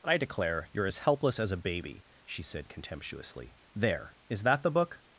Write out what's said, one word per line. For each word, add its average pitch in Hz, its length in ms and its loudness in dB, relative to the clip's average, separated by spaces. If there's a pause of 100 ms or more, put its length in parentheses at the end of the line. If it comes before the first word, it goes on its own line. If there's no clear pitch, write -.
"I 165 140 4
declare, 85 560 0
you're 101 140 0
as 95 140 0
helpless 143 400 4
as 107 120 0
a 92 60 0
baby!" 87 460 -6 (200)
she - 180 -10
said, - 280 -6
contemptuously. - 840 -10 (220)
"There! 101 400 0 (140)
Is 101 140 -2
that 131 200 4
the 170 80 2
book?" 170 300 0 (160)